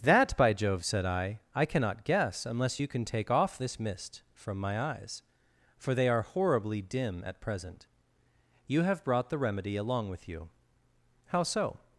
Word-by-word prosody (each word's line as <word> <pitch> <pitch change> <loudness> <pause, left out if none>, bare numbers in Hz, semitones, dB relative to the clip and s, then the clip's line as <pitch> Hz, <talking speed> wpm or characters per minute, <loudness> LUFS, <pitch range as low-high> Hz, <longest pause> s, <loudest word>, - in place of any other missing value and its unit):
"That, 265 +3 +8
by 110 - +7
Jove," 100 -3 -1
said 95 +2 0
I, 95 +4 -2
"I - - +4
cannot - - 0
guess, - - +1
unless 130 +3 -1
you 145 - 0
can 125 -4 -3
take 110 -1 -3
off 195 0 +3
this 130 -1 -4
mist 110 -4 -7
from 100 -2 -8
my 100 +2 -2
eyes, - - -5 0.5
for 130 - -2
they 130 0 +4
are 115 -2 +4
horribly 110 - +1
dim 100 -3 -4
at - - -10
present." - - -7 0.8
"You 155 +5 +3
have 195 -3 +1
brought 125 -1 +1
the 160 - -2
remedy 100 -6 -2
along 110 +1 -1
with 90 -1 -11
you." 85 -1 -10 0.8
"How - - +2
so?" - - -1
110 Hz, 175 wpm, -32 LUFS, 100-130 Hz, 0.8 s, That